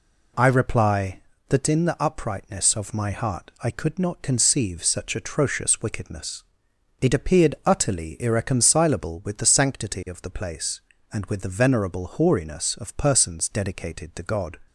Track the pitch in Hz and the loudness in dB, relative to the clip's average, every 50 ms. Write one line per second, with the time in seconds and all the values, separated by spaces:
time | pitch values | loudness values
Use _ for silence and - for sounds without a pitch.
0 | _ _ _ _ _ _ _ - 120 131 123 131 120 - - 120 107 104 101 101 | _ _ _ _ _ _ _ 4 4 6 6 4 2 2 2 4 4 4 2 2
1 | 98 95 92 - _ _ _ _ _ _ - 135 - - 156 160 170 170 - - | -2 -4 -8 -12 _ _ _ _ _ _ 0 2 2 2 2 2 2 0 0 0
2 | 143 156 - - - 117 98 - - _ 101 95 - - - 110 101 - - 104 | -2 -2 -2 -4 -6 -6 -6 -8 -8 _ -8 0 0 0 0 0 -4 -4 -4 -4
3 | 104 104 95 - 123 110 90 - - - _ _ - 120 - - - 156 - - | -2 -2 -2 -2 -2 -4 -4 -6 -10 -18 _ _ -6 -6 -4 -2 -4 -4 -2 0
4 | 180 175 - _ - - 131 117 - - - 151 117 95 87 82 - - - - | -2 -2 -4 _ -4 -2 0 2 2 2 2 2 0 -2 -4 -4 -2 -2 -2 -2
5 | - - - 113 - - - - 143 - - - - - - - - 107 - - | -6 -6 -8 -8 -8 -4 0 0 0 0 0 -2 -2 -2 -2 -2 -2 -6 -6 -8
6 | 98 _ 85 78 - - - - _ _ _ _ _ _ _ _ _ _ _ _ | -12 _ -14 -12 -12 -12 -12 -14 _ _ _ _ _ _ _ _ _ _ _ _
7 | - 123 - 135 - - 185 180 165 147 - - _ 180 190 - - - 98 82 | 2 2 2 2 2 4 6 6 6 6 2 0 _ 2 2 2 2 -4 -2 -4
8 | 82 80 - - 120 117 113 113 - - 135 120 113 - - 156 165 160 131 87 | -6 -10 -8 -4 -2 0 0 0 2 2 0 4 4 4 4 4 4 4 2 0
9 | - 82 82 85 - 104 104 - 117 - - - 139 139 - - 117 104 - 98 | -4 -8 -10 -8 -8 -8 -8 -2 2 2 4 4 4 2 0 -4 -6 -6 -6 -8
10 | 90 - 90 - - 92 - - 104 87 82 80 - - - - _ _ _ _ | -8 -10 -12 -10 -12 -10 -8 -6 -8 -8 -8 -6 -6 -6 -6 -8 _ _ _ _
11 | _ _ - 107 98 - 107 98 - 98 92 98 127 135 135 113 101 90 - 92 | _ _ -6 -6 -4 -4 -6 -4 -4 -8 0 2 4 4 4 2 0 -2 -4 -6
12 | 90 85 - - 156 180 156 95 80 78 73 73 - - - - - - - - | -8 -8 -2 2 2 4 4 2 0 -6 -8 -6 -4 -4 -4 -6 -10 -10 -6 0
13 | - 147 135 - - 95 85 82 - - - 107 98 101 - - - 85 82 - | 2 2 4 4 2 2 0 -6 -6 -4 -2 -4 -4 -4 -6 -8 -10 -10 -8 -10
14 | 82 82 _ - 85 - 107 104 92 82 92 - - _ | -14 -12 _ -12 -6 -4 -4 -4 -4 -6 -10 -16 -20 _